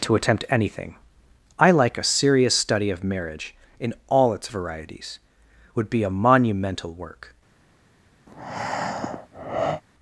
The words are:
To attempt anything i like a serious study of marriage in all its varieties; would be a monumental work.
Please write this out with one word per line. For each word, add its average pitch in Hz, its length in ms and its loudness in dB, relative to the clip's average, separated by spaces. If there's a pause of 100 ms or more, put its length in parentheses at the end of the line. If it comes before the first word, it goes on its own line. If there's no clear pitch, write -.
To - 140 2
attempt 107 340 2
anything 98 460 -2 (640)
i 175 100 8
like 143 300 4
a - 40 -8
serious 131 520 2
study 104 340 0
of 90 140 -4
marriage 90 520 -6 (240)
in 117 140 -4 (140)
all 127 260 4
its - 140 -8
varieties; 85 720 -10 (560)
would 110 140 0
be 113 140 0
a 98 60 0
monumental 98 840 2
work. 85 420 -16 (2750)